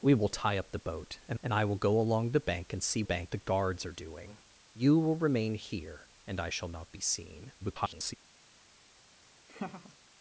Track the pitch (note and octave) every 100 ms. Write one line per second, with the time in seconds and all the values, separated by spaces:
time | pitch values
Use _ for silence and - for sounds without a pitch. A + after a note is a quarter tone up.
0 | C#3 C3 G#2 - G#2 G2 - - - D#2+
1 | - - - B2+ B2 G#2+ G#2+ G2+ G2+ A2
2 | A2+ A2 A#2 C#3 - F2 F2 F#2 - A2
3 | G#2 F2 E2+ G2 - F#2+ F#2+ F2+ F2+ E2+
4 | E2 D#2+ G2 G#2 - - - A2+ C3 D#3+
5 | D#3+ D#3+ D#3+ B2 A2 G#2+ - G2 D#2+ D#2
6 | - - - F#2 F2 - F2+ E2 E2 F#2+
7 | - - F2 D#2+ A2+ - G2 - A2 -
8 | - - - - - - - - - -
9 | - - - - - - F#3+ F#3+ - -
10 | - -